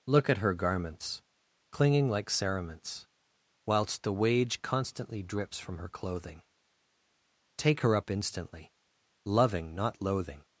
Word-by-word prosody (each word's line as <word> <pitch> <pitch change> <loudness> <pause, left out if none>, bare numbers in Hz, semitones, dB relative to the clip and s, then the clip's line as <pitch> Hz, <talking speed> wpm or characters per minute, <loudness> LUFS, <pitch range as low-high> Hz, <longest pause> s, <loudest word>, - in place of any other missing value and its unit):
Look 145 +1 +6
at 140 - +5
her 100 -3 +3
garments 90 -2 -2 0.5
Clinging 145 -1 +5
like 105 -1 -2
cerements, 90 -6 -2 0.6
Whilst 105 -1 +1
the 105 - 0
wage 115 +4 +2
constantly 125 -4 -3
Drips 100 +2 -5
from 90 - -9
her 85 +1 -10
clothing; 90 -2 -8 1.2
Take 150 -1 +3
her 115 -4 +5
up 105 0 -1
instantly, 100 +1 -5 0.5
Loving, 100 -7 +2
not 100 - -2
loathing! 95 -7 -3
100 Hz, 125 wpm, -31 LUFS, 90-120 Hz, 1.2 s, Look